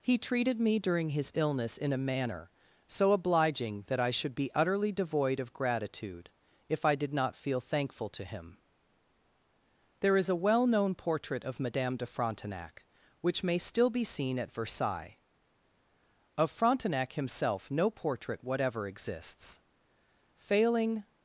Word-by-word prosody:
He 250 -1 +4
treated 245 +1 +1
me 220 -1 +4
during 170 -5 0
his 145 -1 -2
illness 140 -8 0
in 145 -2 -1
a - - 0
manner 130 -10 -3 0.4
so 195 0 +4
obliging 160 - +2
that 130 +1 0
I 125 0 +2
should 130 +2 -1
be 135 -2 -2
utterly 195 +7 +2
devoid 150 -9 0
of 130 -2 -6
gratitude 105 -8 -4 0.4
if 155 - -2
I 150 -1 +5
did 145 0 -4
not 130 -3 0
feel 130 -3 -2
thankful 135 -5 -3
to 100 - -9
him.' 85 -1 -12 1.4
There 195 0 +5
is 190 - +2
a 185 - +3
well 215 +7 +4
known 205 -6 +3
portrait 155 -6 -3
of 130 -2 -7
Madame 130 0 -1
de 125 -1 -5
Frontenac, 105 - -6 0.4
which 175 +2 +1
may 175 -1 +2
still 240 +7 +3
be 245 +1 0
seen 135 - -3
at 120 - -4
Versailles. 115 -1 -4 1.2
Of 155 0 +4
Frontenac 220 - +2
himself 130 - -3
no 170 +10 +3
portrait 155 - -5
whatever 130 -5 -1
exists. 95 - -11 0.8
Failing 225 +1 +2
145 Hz, 145 wpm, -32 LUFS, 125-195 Hz, 1.4 s, I